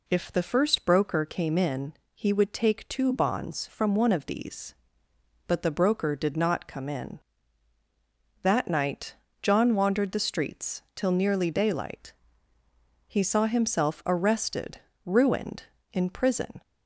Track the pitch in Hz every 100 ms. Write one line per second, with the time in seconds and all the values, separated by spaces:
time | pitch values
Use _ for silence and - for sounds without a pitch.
0 | _ 180 - - - 247 294 - - 180
1 | 202 160 151 - 160 165 175 131 139 -
2 | _ _ 202 202 208 - 226 214 - -
3 | 262 254 139 98 - 156 - - 214 202
4 | 233 170 - - - - - _ _ _
5 | _ _ _ _ - 175 170 147 190 220
6 | 156 139 151 147 170 175 - 139 135 139
7 | 127 - _ _ _ _ _ _ _ _
8 | _ _ _ _ 185 226 - 160 143 -
9 | - - _ _ - 202 240 208 196 196
10 | 196 208 - - 147 - - - _ -
11 | 190 180 196 196 175 160 214 151 76 -
12 | - _ _ _ _ _ _ _ _ _
13 | _ 208 185 214 220 240 226 - 151 -
14 | - 180 196 220 - - - - _ _
15 | - 202 269 160 - - - _ _ -
16 | 180 - 262 - - - _ _